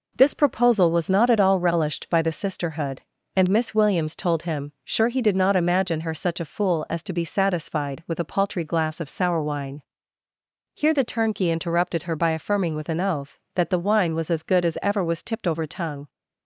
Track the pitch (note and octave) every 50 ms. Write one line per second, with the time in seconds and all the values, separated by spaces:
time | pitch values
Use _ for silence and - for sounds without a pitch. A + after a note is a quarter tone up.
0 | _ _ _ - C4 D4 - - D4 B3+ - - A#3+ B3 A#3 G3 F3+ E3 E3 E3+
1 | D#3+ - F#3 G3 A#3 A#3+ A#3 G#3 G3 F#3+ G3 F3+ E3+ F3 E3 E3+ D#3 D3+ - -
2 | - _ F3 E3 D#3 D#3+ D#3+ - - F#3+ - - - D#3+ D3+ D#3+ D3 C3+ C3+ -
3 | _ _ _ _ _ _ _ F#3+ F#3 F3+ F#3+ A3+ A#3 - - G#3+ G#3+ G#3 G3 E3+
4 | D#3 D#3 - - - F#3 E3+ D#3 - F3 D#3 C#3+ C#3+ C#3+ _ _ _ - - -
5 | A3 A#3+ A#3 C4 A3+ A3 F3+ F#3+ F#3 G3 G3+ F#3 E3+ F3 F3 F#3 F#3+ - E3 D#3
6 | E3 E3 D#3+ - - F3+ E3+ - E3 - - - G#3 F#3+ F3 D#3 D3+ - E3+ E3
7 | - - E3 F3+ E3+ - - G#3 F#3+ G3 F#3 E3 - - - D3+ D3 C#3+ C#3 -
8 | - - E3 - - - - G3 G3 - - F#3 E3 D3+ F3 E3 D#3+ D#3 D#3 -
9 | D#3 - - - F#3+ F3+ F3 E3 D3 D3+ D3 C#3+ C#3 C#3 C#3 D3 _ _ _ _
10 | _ _ _ _ _ _ _ _ _ _ _ _ _ _ _ - - D#4 D#4 C#4+
11 | B3 - - A3+ A3 A3 G3+ - F#3+ E3+ E3 E3 - E3+ E3 E3+ F3+ _ - D#3
12 | - F3 E3 D3+ F3 E3 D#3+ D#3+ - - G#3 G3+ G3 E3 D#3 D3+ D3+ - D#3+ E3
13 | F#3 G3+ E3 C#3+ C#3 - - _ _ _ _ - - - F#3+ F3 E3+ G3+ G#3+ G#3+
14 | F#3 E3+ D#3+ D#3+ D#3+ - E3+ D#3 - - F#3 F3+ F3 E3+ D#3+ - - G3 G3+ G#3+
15 | F3 E3 E3+ - - - A3+ - - F3+ D#3+ E3 D#3+ D3 - - F3 D#3+ D3 C#3
16 | C#3+ - _ _ _ _ _ _ _